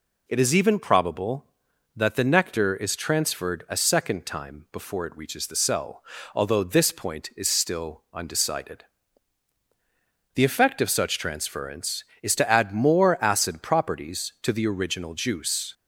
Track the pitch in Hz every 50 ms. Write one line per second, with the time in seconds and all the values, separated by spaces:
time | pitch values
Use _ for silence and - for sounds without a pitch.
0 | _ _ _ _ _ _ 123 120 131 120 147 190 185 220 208 196 - - 107 92
1 | 87 87 80 - 92 107 131 143 _ _ _ _ _ _ _ _ _ _ _ 113
2 | 110 107 - - 123 131 151 185 175 - - 113 104 95 95 - 107 98 - -
3 | - - 156 156 156 - - - 90 90 90 80 - - - - - - - 165
4 | - - 107 85 - - - 78 69 69 71 76 78 _ - - - - - 92
5 | 85 78 - 78 80 - - 78 - - 80 - - - 120 85 69 - - -
6 | _ - - - - - - - 104 101 113 104 95 90 95 160 165 - - -
7 | - 92 78 78 - - _ - 101 - - - - - 90 82 82 80 78 -
8 | _ _ - 90 85 78 76 - - - 76 69 67 - 82 _ - _ _ _
9 | _ _ _ _ _ _ _ _ _ _ _ _ _ _ _ _ _ _ _ _
10 | _ _ _ _ _ _ _ - 131 127 - - 254 269 - - 127 - - -
11 | 90 - - - - 85 76 76 - - - 76 69 69 69 80 - - - -
12 | - _ _ _ - 107 - - 139 - 110 113 110 98 98 107 123 147 160 180
13 | 190 185 170 - 113 107 101 - - - 82 80 - - 160 165 - - 82 71
14 | 73 78 92 - - - _ _ - - 107 113 110 107 98 92 95 85 - 92
15 | 87 82 82 78 - 127 104 78 - - - - - - - _ _